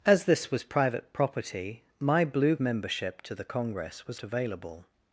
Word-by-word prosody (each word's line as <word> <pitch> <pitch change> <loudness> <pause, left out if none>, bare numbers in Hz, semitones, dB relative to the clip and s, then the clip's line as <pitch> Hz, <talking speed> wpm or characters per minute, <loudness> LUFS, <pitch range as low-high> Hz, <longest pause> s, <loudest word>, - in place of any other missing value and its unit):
As 200 -2 +8
this 165 -5 +3
was 130 - -1
private 130 -4 0
property, 115 -6 -3 0.2
my 150 +4 +4
blue 145 +2 +3
membership 105 -6 -2
to - - -9
the - - -8
Congress 115 -9 -6
was 120 - -9
available. 95 -7 -5
120 Hz, 150 wpm, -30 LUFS, 105-140 Hz, 0.2 s, As